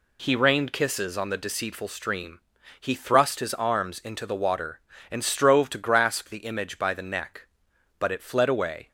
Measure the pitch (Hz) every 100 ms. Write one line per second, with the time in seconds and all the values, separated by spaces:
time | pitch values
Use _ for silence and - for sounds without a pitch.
0 | _ _ - 123 135 143 139 - 147 -
1 | 95 92 98 98 101 - 113 - 104 -
2 | - 95 85 82 _ _ - - - 127
3 | - 131 139 - 117 - 113 113 92 90
4 | 113 107 104 101 98 92 80 80 _ -
5 | - 117 - - 139 143 135 110 98 113
6 | 117 - - 110 113 113 98 - 95 92
7 | 92 95 - - - _ _ _ _ _
8 | 98 95 - 127 127 123 85 76 -